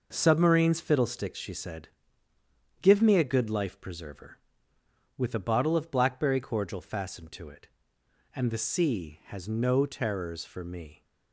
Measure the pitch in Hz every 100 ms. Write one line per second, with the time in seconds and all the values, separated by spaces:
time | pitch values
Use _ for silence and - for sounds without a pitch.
0 | _ - 170 160 170 165 165 165 - 143
1 | 117 - 95 - - 87 90 80 73 _
2 | _ _ _ _ _ _ _ _ 180 202
3 | 220 190 131 131 110 107 98 - 95 85
4 | 78 73 - - _ _ _ _ _ _
5 | _ - 127 113 92 113 151 165 - 127
6 | 131 - 147 135 - 110 98 95 - 107
7 | 92 - 80 - 78 73 - _ _ _
8 | _ _ _ 135 123 110 - - 165 107
9 | 78 73 - 98 90 110 123 131 139 -
10 | 117 101 87 82 - 92 87 87 78 73
11 | _ _ _